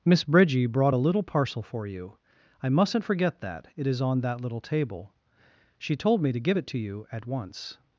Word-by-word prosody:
Miss 175 -1 +6
Bridgie 150 -6 +6
brought 135 +3 +3
a - - +3
little 170 +11 +2
parcel 140 -9 -2
for 110 -2 -8
you 95 +1 -11 0.5
I 130 - -2
mustn't 200 - +3
forget 180 -6 -1
that. 95 -6 -10
It 140 -2 -4
is 130 -1 0
on 130 -1 +1
that 120 -1 -4
little 115 -2 -6
table. 145 -8 -4 0.7
She 155 - -3
told 215 - +2
me 135 -3 +1
to 120 - -4
give 190 +10 +1
it 180 - -2
to 130 - -5
you 105 -1 -8
at 115 0 -10
once." 125 -8 -8
130 Hz, 210 wpm, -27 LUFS, 115-165 Hz, 0.7 s, Miss